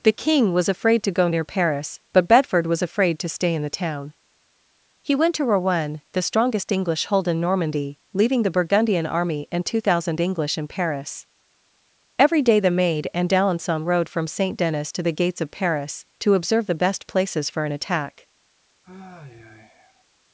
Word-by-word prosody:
The 220 - +7
king 260 -2 +2
was 180 0 +1
afraid 225 +3 +2
to 200 - 0
go 180 0 +2
near 165 -1 -1
Paris, 155 -5 -2
but 185 -2 +4
Bedford 225 -8 +5
was 165 0 -1
afraid 175 -2 0
to 170 - -4
stay 170 +1 -1
in 160 - -2
the 150 - -4
town. 150 -3 -5 0.9
He 285 - 0
went 325 +4 +2
to 295 - -1
Rouen, 180 - 0
the 185 - -1
strongest 220 0 0
English 185 -5 0
hold 195 -3 0
in 165 -1 0
Normandy, 155 -5 -2
leaving 230 +5 +2
the 195 -4 -1
Burgundian 190 0 +2
army 160 -3 -2
and 175 0 -2
two 225 +5 -2
thousand 170 -4 0
English 170 -4 -1
in 155 -1 -5
Paris. 150 -4 -5 0.9
Every 300 +1 +5
day, 230 -5 +5
the 185 -3 +2
Maid 175 -4 0
and 175 0 -1
d'Alençon 175 -4 +1
rode 175 -1 +1
from 165 -1 -3
Saint 190 +4 -3
Denis 155 -4 -2
to 175 - -4
the 170 - +1
gates 175 +2 -2
of 155 -2 -4
Paris, 150 -6 -3
to 205 -3 +3
observe 215 +5 +1
the 175 -4 -3
best 185 +2 0
places 185 -6 -1
for 155 - -3
an 150 - -4
attack. 150 0 -5
175 Hz, 175 wpm, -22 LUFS, 160-195 Hz, 0.9 s, The